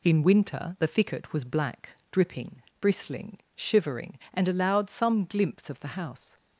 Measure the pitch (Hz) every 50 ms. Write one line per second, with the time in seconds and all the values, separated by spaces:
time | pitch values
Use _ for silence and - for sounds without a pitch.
0 | _ 175 160 156 143 180 202 208 196 - - - - 170 185 _ 165 151 - -
1 | 214 - - 127 - - - 151 123 123 147 156 147 127 - _ - - - _
2 | _ _ - 185 175 - - 131 117 - - - _ _ _ _ - - - -
3 | - - 139 - - - - _ _ _ _ - - - - 208 160 151 123 117
4 | - - - - - - - - 185 180 180 185 185 190 196 208 202 - - -
5 | 233 233 226 214 190 - - 202 208 147 - - - - 135 - - 135 - 185
6 | 170 139 120 - - - - _ _ _ _